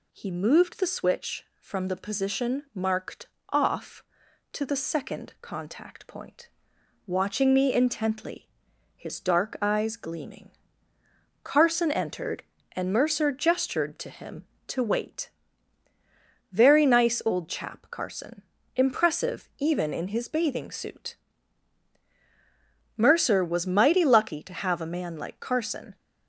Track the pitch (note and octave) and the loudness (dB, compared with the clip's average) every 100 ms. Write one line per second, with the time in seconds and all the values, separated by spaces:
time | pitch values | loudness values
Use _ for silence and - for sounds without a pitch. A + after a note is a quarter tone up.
0 | _ - G3 F3 G3+ D#4 F4 - F4 - | _ -10 -6 0 4 6 4 0 -4 2
1 | F3+ - - - _ _ - F#3+ F#3 F3+ | 0 0 -4 -10 _ _ -6 -4 -2 -4
2 | - G#3 G3 - A#3+ C4+ - F#3 F#3 F#3 | -6 -4 -4 -2 -2 -2 -6 -4 0 0
3 | - - - _ _ D4 - E3+ - - | -4 -16 -20 _ _ 0 2 0 -8 -20
4 | _ _ _ _ _ - C4+ C#4 - D4 | _ _ _ _ _ -8 -2 -2 -2 -4
5 | C4 D#3 - - - E3 D#3 - - - | -2 -8 -8 -16 -10 -8 -8 -12 -14 -16
6 | - - - - - _ _ _ _ _ | -14 -12 -14 -18 -20 _ _ _ _ _
7 | - F3+ G3+ - C4+ C4+ C#4 B3 B3 - | -4 -2 -2 2 4 6 4 2 2 2
8 | A3 A3 C#3 - _ _ _ _ _ _ | -2 -2 -8 -12 _ _ _ _ _ _
9 | D#3 - - F3 G#3+ - G#3 G#3+ A3 A3 | -10 -6 0 2 0 -2 0 0 -2 -6
10 | E3 E3 C3+ - - _ _ _ _ _ | -10 -8 -10 -14 -20 _ _ _ _ _
11 | _ _ _ _ - D4 D#4+ - D#4+ F#3 | _ _ _ _ 0 4 4 2 0 0
12 | D#3+ - E3 E3+ _ _ _ - F#3 G#3 | -4 -6 -6 -6 _ _ _ -4 0 2
13 | D#4 - D4 C4+ D#4+ F4 - - D#3 - | 0 0 -2 0 0 0 -2 -2 -4 -6
14 | - - - - - _ - - A3+ E3 | -16 -12 -12 -12 -16 _ -8 -4 0 0
15 | D#2+ - - _ _ _ _ _ _ _ | -2 -12 -14 _ _ _ _ _ _ _
16 | _ _ _ _ _ F#3 B3+ D4+ D4 A#3+ | _ _ _ _ _ 6 8 8 6 4
17 | A#3+ - A3 F3+ E3+ - - - _ - | 4 0 0 -2 -4 -8 -10 -14 _ -10
18 | - - - - _ _ _ - C4 - | -8 -8 -14 -16 _ _ _ 0 0 2
19 | F4 - - - - _ D4 C4 D#3 D3+ | 0 2 -4 -4 -12 _ 0 2 0 -2
20 | F#3 A3 A#3+ D#4+ E4 E3 C#3 - - - | -2 -4 -2 -2 0 -2 -8 -8 -10 -10
21 | - - _ _ _ _ _ _ _ _ | -18 -18 _ _ _ _ _ _ _ _
22 | _ _ _ _ _ _ _ _ _ - | _ _ _ _ _ _ _ _ _ 2
23 | A#3 E4 - G3 F3 F3 F3+ F#3 B3 F4+ | 4 4 4 2 2 -2 0 4 4 4
24 | D#4 B3 G#3+ D3+ - F3+ F#3+ F3 E3 F3 | 6 6 4 -10 -10 -6 -2 -2 -2 -6
25 | F3 E3 - - - B3 A3 - - - | -6 -6 -10 -10 -4 -2 -2 -8 -10 -20
26 | _ _ | _ _